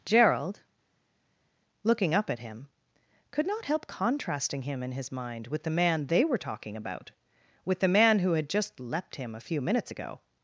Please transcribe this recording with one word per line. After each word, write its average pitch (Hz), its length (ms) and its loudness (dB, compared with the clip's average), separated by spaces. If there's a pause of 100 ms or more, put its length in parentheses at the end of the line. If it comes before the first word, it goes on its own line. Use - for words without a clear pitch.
Gerald, 180 560 4 (1200)
looking 208 300 2
up 208 160 2
at 120 100 -2
him, 117 280 -12 (640)
could 294 140 0
not 427 200 -4
help 311 220 -2
contrasting 160 760 -2
him 131 180 -4
in 127 120 -4
his 127 180 -6
mind 120 360 -8
with 147 160 -4
the 160 60 -2
man 165 380 2
they 175 160 4
were 311 140 0
talking 110 380 -8
about, 104 360 -8 (540)
with 185 140 0
the 190 80 2
man 214 320 6
who 180 140 2
had 151 160 0
just - 300 -2
leapt 127 360 -6
him 117 200 -8
a 117 40 -10
few 156 200 -2
minutes 180 320 -2
ago. 71 300 -8 (240)